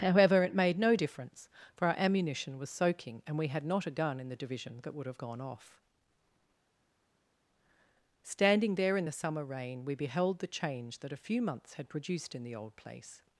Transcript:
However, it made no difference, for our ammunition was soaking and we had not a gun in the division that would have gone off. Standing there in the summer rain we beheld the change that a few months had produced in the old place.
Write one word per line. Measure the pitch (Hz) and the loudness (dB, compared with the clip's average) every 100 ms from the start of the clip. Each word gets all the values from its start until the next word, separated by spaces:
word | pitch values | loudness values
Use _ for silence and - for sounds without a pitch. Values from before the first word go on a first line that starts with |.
However, | 190 185 190 190 | 8 8 10 8
it | 180 | 6
made | 190 180 175 | 4 4 4
no | 226 | 4
difference, | 233 147 - 123 - - - - - | 4 2 -4 -14 -14 -20 -20 -20 0
for | 175 | 0
our | 170 | 2
ammunition | 190 196 165 131 - 135 | 2 2 0 -4 -8 -8
was | 139 | -10
soaking | - 175 175 - 113 - | 2 2 2 -8 -12 -4
and | 151 | -2
we | 151 | -2
had | 151 147 | -2 -2
not | 196 175 | -2 -2
a | |
gun | 139 156 131 | -2 -2 -4
in | 127 | -8
the | 127 | -8
division | 127 123 - 117 | -8 -8 -8 -10
that | 147 | -10
would | 147 127 | -8 -10
have | 127 | -8
gone | 120 117 | -10 -8
off. | 135 120 - - _ _ _ _ _ _ _ _ _ _ _ _ _ _ _ _ _ _ _ _ _ _ _ _ | -10 -12 -16 -20 _ _ _ _ _ _ _ _ _ _ _ _ _ _ _ _ _ _ _ _ _ _ _ _
Standing | - - 202 208 214 | -16 4 6 6 2
there | 185 190 196 | 2 2 0
in | |
the | 165 | -2
summer | - 165 156 | -4 -4 -4
rain | 139 131 127 127 | -6 -6 -6 -8
we | 131 | -6
beheld | 139 139 151 185 185 | -4 -2 0 0 0
the | 180 | -6
change | - 160 127 120 - | -4 -4 -4 -10 -12
that | 143 | -12
a | 143 - | -12 -4
few | 233 | -2
months | 226 127 - | -2 -4 -10
had | - 139 | -12 -8
produced | 156 143 175 - | -8 -4 -6 -6
in | 127 | -10
the | 120 113 | -10 -10
old | 107 | -12
place. | - 113 120 - - _ | -14 -16 -14 -16 -20 _